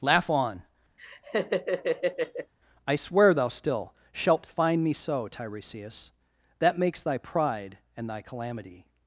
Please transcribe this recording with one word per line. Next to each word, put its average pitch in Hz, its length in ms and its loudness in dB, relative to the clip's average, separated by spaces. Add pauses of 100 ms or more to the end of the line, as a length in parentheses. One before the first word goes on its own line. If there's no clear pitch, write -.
Laugh 165 280 4
on. 117 320 0 (2250)
I 139 80 2
swear 185 400 6
thou 131 160 2
still 113 460 -4 (180)
shalt - 320 2
find 165 380 0
me 156 100 2
so, 135 340 -4
TiRESIAS. 107 840 -12 (480)
That 170 180 4
makes 180 240 2
thy 139 160 0
pride 113 640 -2 (180)
and 117 100 -6
thy 107 140 -6
calamity. 110 680 -10 (200)